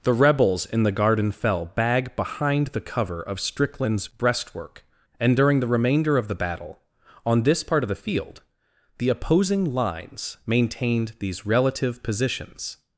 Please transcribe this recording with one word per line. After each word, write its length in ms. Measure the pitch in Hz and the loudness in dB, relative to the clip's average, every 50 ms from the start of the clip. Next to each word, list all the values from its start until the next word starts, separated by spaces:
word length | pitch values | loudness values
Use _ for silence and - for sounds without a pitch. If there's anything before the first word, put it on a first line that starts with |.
| - | 2
The 100 | 127 120 | 2 4
rebels 520 | 117 139 147 151 135 123 98 92 90 - | 4 4 4 6 4 4 2 2 -2 -4
in 180 | - - 113 110 | -2 0 2 2
the 80 | 104 | 2
garden 400 | 98 104 104 110 113 107 104 107 | 2 2 2 2 2 2 0 -2
fell 340 | 101 - - 110 95 85 87 | -2 -2 -2 -2 -2 -2 -4
bag 500 | 82 _ - 113 117 120 127 131 123 - | -6 _ -2 0 0 0 0 -2 -4 -6
behind 520 | - 95 - - - 147 143 143 147 147 | -6 -6 -6 -4 -2 -2 0 2 0 0
the 140 | 139 - - | -2 -4 -8
cover 400 | - - - 123 110 87 87 85 | -8 -4 -4 -4 -4 -2 -4 -8
of 180 | 85 - 98 95 | -6 -8 -8 -6
Strickland's 680 | - - - - 143 135 - - 131 113 110 101 - | -6 -8 -2 -2 -2 -2 -2 -4 -2 -2 -2 -2 -4
breastwork 760 | - _ - 120 120 123 - - - - 87 80 - _ - _ _ _ _ _ _ _ _ | -8 _ -2 0 0 0 0 -6 -8 -10 -12 -12 -12 _ -20 _ _ _ _ _ _ _ _
and 180 | 120 120 127 | 2 2 4
during 220 | 131 139 143 143 135 | 4 4 4 4 2
the 80 | 123 | 2
remainder 500 | 117 120 117 117 123 139 151 156 156 143 | 2 0 2 2 2 2 2 2 2 0
of 100 | 131 107 | 0 0
the 80 | 101 101 | -2 -4
battle, 440 | - 90 87 87 82 - - - _ _ _ _ _ _ - - - _ | -4 -4 -4 -4 -8 -10 -14 -16 _ _ _ _ _ _ -20 -20 -6 _
on 180 | 117 117 117 113 | 2 2 4 4
this 200 | 135 165 - - | 4 2 2 0
part 200 | - 165 151 127 | 0 0 0 0
of 40 | |
the 80 | 104 98 | -2 -4
field, 460 | - - 214 196 117 - - - - _ _ _ _ _ _ _ _ _ _ _ | -4 -4 -4 -2 -2 -4 -6 -16 -20 _ _ _ _ _ _ _ _ _ _ _
the 120 | - 120 123 | -2 0 0
opposing 560 | 117 - - - 156 180 202 180 202 196 190 151 120 | 0 0 2 2 4 4 4 2 0 0 0 0 0
lines 640 | 127 120 98 82 82 85 - - - - - - _ _ | -2 -2 -2 -4 -6 -12 -14 -14 -14 -14 -14 -14 _ _
maintained 680 | 113 113 123 120 117 - - 127 120 117 117 113 110 110 _ | 0 2 2 2 2 0 -4 -2 0 0 0 -2 -4 -6 _
these 260 | 101 95 90 - - | -6 -6 -6 -6 -2
relative 560 | 101 110 123 131 135 131 - 135 127 120 120 | 0 2 2 2 2 0 -2 -4 -4 -4 -6
positions. 760 | - - 107 98 127 127 - - 90 - - - - - - _ _ _ _ | -6 -6 -2 -2 -2 -4 -4 -8 -10 -16 -14 -14 -14 -14 -14 _ _ _ _